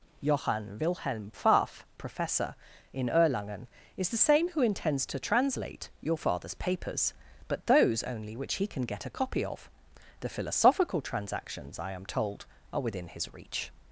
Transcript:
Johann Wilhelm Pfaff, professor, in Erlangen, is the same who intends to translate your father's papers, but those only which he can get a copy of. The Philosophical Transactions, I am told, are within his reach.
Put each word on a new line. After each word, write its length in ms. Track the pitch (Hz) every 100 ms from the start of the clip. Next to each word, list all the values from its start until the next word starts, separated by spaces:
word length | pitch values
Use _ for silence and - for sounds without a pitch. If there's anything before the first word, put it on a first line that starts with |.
| - -
Johann 580 | 143 143 - 110 104 104
Wilhelm 520 | 160 175 151 113 104
Pfaff, 540 | - 220 165 - - - -
professor, 580 | - - 170 - 120 - - - -
in 160 | - 123
Erlangen, 580 | 156 165 113 104 101 117 - - -
is 140 | 185
the 80 | 226
same 320 | - 302 349
who 120 | 320
intends 440 | 233 196 165 139 -
to 120 | 135
translate 720 | - 226 277 139 - - - -
your 160 | 170 160
father's 360 | 123 90 - -
papers, 580 | - 185 - - - - - - -
but 180 | - -
those 360 | 285 170 113
only 320 | - 117 107 113
which 200 | 135 -
he 120 | 208
can 160 | -
get 220 | 120 101 -
a 40 |
copy 340 | - 262 -
of. 260 | 98 - - - - - - -
The 100 | 117
Philosophical 720 | - 85 - 247 285 349 160
Transactions, 760 | - 110 101 101 - - 69 -
I 140 | 92
am 140 | 92 95
told, 400 | - 107 101 - - -
are 80 | 147
within 260 | 127 98 87
his 260 | 85 -
reach. 380 | - - - - - -